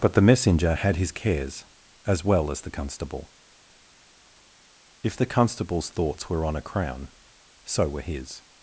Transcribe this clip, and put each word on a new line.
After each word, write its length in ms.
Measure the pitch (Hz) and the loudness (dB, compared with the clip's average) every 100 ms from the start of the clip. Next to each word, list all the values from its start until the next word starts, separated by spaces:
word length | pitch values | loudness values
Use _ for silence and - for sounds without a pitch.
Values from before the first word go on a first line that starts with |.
But 120 | 107 | 4
the 80 | - | 6
messenger 520 | 101 123 107 82 87 | 8 6 6 4 2
had 240 | 78 98 | 2 0
his 160 | 82 95 | 0 -2
cares 540 | - 110 78 67 - - - _ _ - | -2 -2 -2 -4 -10 -18 -20 _ _ -2
as 160 | 92 | 0
well 300 | 95 92 73 | 2 2 2
as 80 | 71 | -4
the 100 | - | -8
constable. 600 | - 71 - 69 67 - _ _ _ _ _ _ _ _ _ _ _ _ _ _ _ _ _ | -8 -8 -8 -8 -8 -12 _ _ _ _ _ _ _ _ _ _ _ _ _ _ _ _ _
If 140 | 113 - | -6 -2
the 100 | 127 | 0
constable's 640 | - 117 - 92 87 - | 2 2 0 -4 -2 -2
thoughts 400 | - 80 69 - | -2 -2 -4 -4
were 140 | 82 | -2
on 100 | 78 | -2
a 60 | 76 | -4
crown, 480 | - 101 78 64 69 - - _ _ _ | -4 -4 -4 -6 -12 -18 -20 _ _ _
so 240 | - - 80 | -6 -2 -2
were 120 | 71 | -2
his. 420 | 80 73 64 - - _ | -6 -8 -8 -16 -20 _